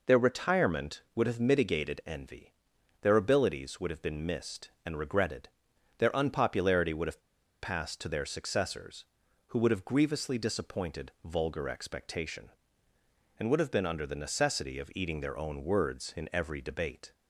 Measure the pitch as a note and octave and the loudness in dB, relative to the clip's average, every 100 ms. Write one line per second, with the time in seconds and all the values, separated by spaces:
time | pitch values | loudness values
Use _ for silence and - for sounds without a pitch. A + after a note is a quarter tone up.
0 | - B2+ A#2+ - - F#3 B2 D2+ C#2+ - | 8 6 6 2 0 4 4 2 -4 -12
1 | _ - A#2 A#2+ A#2+ C#3+ G#2 E2 C#2+ C#2+ | _ 0 0 2 4 4 4 0 0 -6
2 | - D#2 C2 - - _ _ _ _ _ | -8 -10 -10 -16 -20 _ _ _ _ _
3 | G#2 G#2+ F#2+ C#3 A2+ C#2 C2+ - F2 D#2 | 6 6 6 4 4 0 -10 -6 -4 -4
4 | D#2+ D2+ D#2+ D#2 - - - _ E2+ D2+ | -4 -2 -2 -4 -6 -14 -16 _ -8 -6
5 | D2+ G2 F2 C2 - _ _ _ _ _ | 0 2 0 -4 -14 _ _ _ _ _
6 | A#2 C3+ C#3 C#3 A#2 G2+ F#2 F2+ E2 D#2 | 2 2 0 2 2 4 4 4 2 0
7 | D#2+ - _ _ _ _ - F2 D#2 - | -4 -6 _ _ _ _ -6 -4 -4 -8
8 | E2+ D2+ C#2 - - G2+ F#2 - - - | -4 -4 -4 -8 -2 0 0 -6 -12 -18
9 | - _ _ _ _ A#2+ A2+ G#2 - C3+ | -20 _ _ _ _ 2 4 4 2 2
10 | D3+ D3 - B2 A2 - - - E2+ - | 2 0 -4 -2 -2 -4 -6 -4 -4 -6
11 | C#2 _ E2+ E2 D#2+ D2+ C#2 B1 - D2 | -12 _ -4 0 0 -2 -6 -6 -8 -10
12 | - F2+ D#2 - A1+ _ _ _ _ _ | -8 -6 -6 -10 -14 _ _ _ _ _
13 | _ _ _ _ A2 B2 A#2 G#2+ F2+ D#2+ | _ _ _ _ 0 0 2 0 0 -4
14 | D2 C#2+ C#2+ - D3 - C2+ C2 C#2+ - | -4 -6 -6 0 0 0 -6 -8 -8 -6
15 | F2 D#2 C#2 C2 D#2 C#2+ C#2+ G2+ D2 B1+ | -4 -4 -6 -4 -6 -6 0 0 0 -4
16 | - - D#2+ F2 D#2 D2 C2+ C#2+ D#2+ B1+ | -10 -8 -4 -4 -4 -6 -6 -4 -6 -6
17 | - _ | -20 _